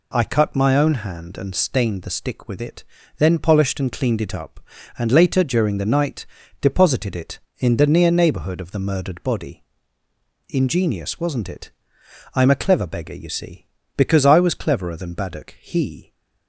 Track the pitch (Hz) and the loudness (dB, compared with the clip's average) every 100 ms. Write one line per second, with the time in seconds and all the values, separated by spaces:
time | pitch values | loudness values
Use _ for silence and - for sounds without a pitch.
0 | _ 123 117 147 151 135 135 135 156 139 | _ -2 0 0 0 2 2 4 2 0
1 | 98 85 85 - 98 - - 131 117 98 | -4 -10 -10 -10 -8 -6 -2 0 0 -2
2 | 95 - - - - 98 120 - - - | -6 -6 -8 -8 -12 -10 -10 -12 -20 -20
3 | - _ 156 170 165 156 143 - 135 - | -20 _ 2 4 4 4 4 0 -4 0
4 | 127 110 104 87 78 - - - - - | 0 0 -2 -6 -8 -16 -20 -20 -20 -4
5 | 113 139 175 185 156 120 107 101 98 143 | 2 4 4 2 0 0 0 0 0 0
6 | 143 - - - - _ 139 - 180 131 | -2 -6 -20 -20 -20 _ 0 4 2 2
7 | 101 90 - - _ _ 123 117 147 165 | -4 -8 -10 -16 _ _ 0 2 4 4
8 | 175 170 170 82 76 87 85 104 98 95 | 4 4 2 0 -6 -6 -8 -6 -4 -4
9 | 90 85 131 110 71 - _ _ _ _ | -4 -6 -4 -4 -6 -16 _ _ _ _
10 | _ _ _ _ _ 135 131 170 180 98 | _ _ _ _ _ -2 0 0 -2 -4
11 | 73 - 170 135 90 - - _ _ _ | -6 -6 -4 -4 -6 -10 -16 _ _ _
12 | _ - - 131 131 139 - 160 87 90 | _ -20 -8 2 2 2 2 0 0 -6
13 | 82 82 80 - 92 90 _ _ _ - | -8 -12 -10 -10 -12 -16 _ _ _ -2
14 | 131 160 135 160 180 - - 120 90 85 | 2 4 6 6 4 -2 -2 -2 -2 -6
15 | 87 85 95 82 - - - 170 113 78 | -8 -6 -6 -8 -14 -20 -6 -4 -4 -8
16 | - _ _ _ | -20 _ _ _